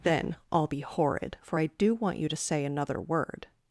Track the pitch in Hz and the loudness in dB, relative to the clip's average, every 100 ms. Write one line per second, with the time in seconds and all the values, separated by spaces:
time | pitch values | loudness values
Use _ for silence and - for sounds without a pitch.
0 | 175 160 - - _ 170 151 143 - - | 2 2 0 -6 _ 0 2 -2 -4 2
1 | 147 - - - - 165 160 - 202 233 | 2 2 -4 -10 -4 0 0 2 2 4
2 | 208 - 151 156 - 151 143 143 143 143 | -2 -2 -4 -4 -2 -2 0 -2 -2 -4
3 | 160 160 - - - _ _ | 0 0 -2 -6 -16 _ _